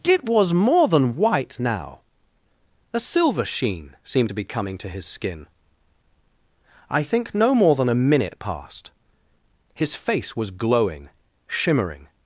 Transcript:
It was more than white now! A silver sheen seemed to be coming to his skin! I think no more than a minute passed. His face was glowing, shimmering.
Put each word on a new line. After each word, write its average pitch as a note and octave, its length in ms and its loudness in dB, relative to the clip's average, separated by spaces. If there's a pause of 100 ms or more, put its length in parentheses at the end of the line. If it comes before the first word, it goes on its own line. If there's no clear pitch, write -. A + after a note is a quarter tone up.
It F4+ 240 2
was G#3 260 2
more B3+ 340 4
than C3+ 280 2
white D3 440 -2
now! F#2+ 400 -4 (920)
A A#3 80 -4
silver A3+ 460 0
sheen E2+ 460 -4 (120)
seemed A#2+ 280 0
to G#2 60 -8
be G2+ 100 -4
coming G2 340 -6
to G2 100 -10
his F#2 160 -10
skin! E2 420 -8 (1400)
I D3+ 140 -2
think A#3 320 -2
no A3+ 180 4
more F#3 220 6
than B2+ 140 2
a A#2 60 2
minute B2+ 440 2
passed. - 520 -10 (840)
His - 220 -4
face - 420 -4
was A2 140 -4
glowing, F#2 580 0 (380)
shimmering. F2 640 -2 (160)